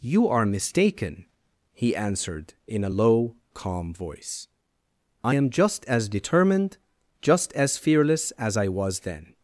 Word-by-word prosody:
"You 210 Hz, -, +3 dB
are 115 Hz, -3 st, +2 dB
mistaken," 135 Hz, -, 0 dB, 0.5 s
he 120 Hz, 0 st, -1 dB
answered 95 Hz, -6 st, -5 dB
in 105 Hz, -2 st, -4 dB
a 100 Hz, -, -3 dB
low 115 Hz, +4 st, +3 dB, 0.2 s
calm 90 Hz, -3 st, -7 dB
voice. 85 Hz, -4 st, -10 dB, 0.8 s
"I 130 Hz, +3 st, +3 dB
am 140 Hz, 0 st, +3 dB
just 205 Hz, -, +1 dB
as 115 Hz, -4 st, 0 dB
determined 185 Hz, -, +2 dB, 0.4 s
just 160 Hz, +4 st, +3 dB
as 140 Hz, 0 st, +1 dB
fearless 155 Hz, +1 st, +3 dB
as 110 Hz, -5 st, -3 dB
I 100 Hz, -2 st, +1 dB
was 95 Hz, 0 st, -2 dB
then." 85 Hz, -4 st, -11 dB
115 Hz, 140 wpm, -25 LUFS, 95-155 Hz, 0.8 s, You